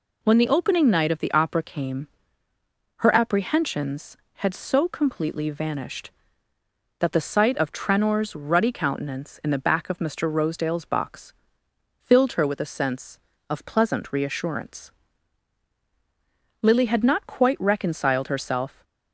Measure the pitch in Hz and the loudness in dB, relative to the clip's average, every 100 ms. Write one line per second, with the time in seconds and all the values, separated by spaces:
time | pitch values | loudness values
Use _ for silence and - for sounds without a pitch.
0 | _ _ - 226 240 311 370 359 285 175 | _ _ 4 4 4 2 2 4 4 4
1 | 156 160 - 151 160 165 - - 135 131 | 2 0 0 2 2 -2 -4 -6 -6 -6
2 | 151 _ _ _ _ _ _ _ _ _ | -10 _ _ _ _ _ _ _ _ _
3 | - 233 233 202 185 320 330 - 143 143 | 4 4 2 -2 0 -2 0 -2 -4 -6
4 | - - _ _ 196 - - 269 349 - | -10 -20 _ _ -4 -4 0 0 0 0
5 | 285 - 156 - 151 143 156 143 - - | -2 0 -4 -2 -6 -4 -4 -4 -8 -12
6 | - _ _ _ _ _ _ _ _ _ | -14 _ _ _ _ _ _ _ _ _
7 | 170 165 - 208 220 262 156 - - 196 | 0 0 0 2 2 0 -4 -4 0 0
8 | 214 214 214 151 143 170 226 - 151 - | 2 -2 -4 -8 0 2 2 0 -2 -2
9 | 147 131 143 - 151 139 160 160 - 175 | -6 -6 -10 -6 -2 0 0 0 -2 -6
10 | 160 - 165 156 156 165 160 170 - 113 | -6 -2 -2 0 -2 -2 -4 -4 -2 -4
11 | - - - _ _ _ _ _ _ _ | -4 -12 -20 _ _ _ _ _ _ _
12 | _ 247 262 - 147 143 151 - 139 127 | _ 4 4 0 -2 -2 -6 -2 -2 -2
13 | - - _ _ _ 151 - 220 226 120 | -10 -20 _ _ _ -8 -2 0 0 -2
14 | - 143 139 - 170 147 - - - _ | -4 -4 -4 -4 -6 -6 -8 -16 -20 _
15 | _ _ _ _ _ _ _ _ _ _ | _ _ _ _ _ _ _ _ _ _
16 | _ _ _ _ _ _ 214 240 240 226 | _ _ _ _ _ _ 2 4 2 2
17 | 240 330 - - 254 - 196 208 175 160 | 2 0 -4 0 2 2 0 0 -2 -2
18 | 139 131 135 135 - 127 131 _ _ _ | 0 0 -2 -4 -2 -4 -4 _ _ _
19 | _ | _